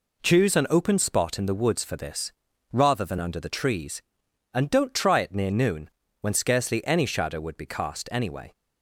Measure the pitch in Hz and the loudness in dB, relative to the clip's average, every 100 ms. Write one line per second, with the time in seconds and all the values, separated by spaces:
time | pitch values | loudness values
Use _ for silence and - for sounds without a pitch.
0 | _ _ - 175 196 180 139 165 190 202 | _ _ 4 6 6 2 4 2 4 0
1 | - 98 85 - 98 98 117 95 - 78 | 2 0 0 -2 -2 2 0 0 -6 -8
2 | 73 - - _ _ _ _ 117 143 113 | -8 -8 -10 _ _ _ _ 2 4 2
3 | 92 92 87 82 85 - 139 98 71 - | -2 -2 -2 -4 -6 -2 -2 -2 -6 -12
4 | _ _ _ _ _ 123 143 262 269 - | _ _ _ _ _ -2 2 2 2 0
5 | 196 156 95 101 98 104 131 78 78 _ | 4 2 2 -2 0 2 0 -2 -10 _
6 | _ _ 104 104 - 123 - 117 - 170 | _ _ -2 -2 0 0 0 -4 0 0
7 | 123 - 80 80 80 - 76 - 78 - | 0 0 -2 -4 -8 -10 -10 -6 -6 -6
8 | - 123 107 69 - _ _ _ | -6 -4 -4 -6 -14 _ _ _